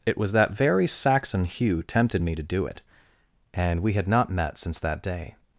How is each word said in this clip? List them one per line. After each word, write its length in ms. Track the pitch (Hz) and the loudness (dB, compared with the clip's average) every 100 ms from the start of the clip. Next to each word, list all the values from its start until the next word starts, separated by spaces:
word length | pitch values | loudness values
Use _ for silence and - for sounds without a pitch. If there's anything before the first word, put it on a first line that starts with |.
It 120 | - - | -2 -2
was 140 | 104 | 2
that 200 | 110 104 | 4 2
very 360 | 104 139 185 175 | 2 2 2 2
Saxon 580 | - 139 135 - 98 | 2 2 2 0 -2
Hugh 380 | 90 - 120 82 | -2 0 0 0
tempted 380 | - 117 117 95 | 0 0 2 0
me 160 | 85 80 | -2 -4
to 60 | |
do 240 | 76 92 | -4 -2
it, 180 | 78 - _ _ _ _ _ _ _ | -4 -8 _ _ _ _ _ _ _
and 280 | - 87 85 | -2 0 0
we 120 | 107 | 0
had 140 | 101 92 | 0 2
not 240 | 117 - | 2 2
met 260 | 92 78 - | -2 -4 -4
since 220 | 90 80 | -6 -4
that 220 | 80 76 | -4 -4
day. 340 | 95 90 78 - _ | -6 -8 -10 -16 _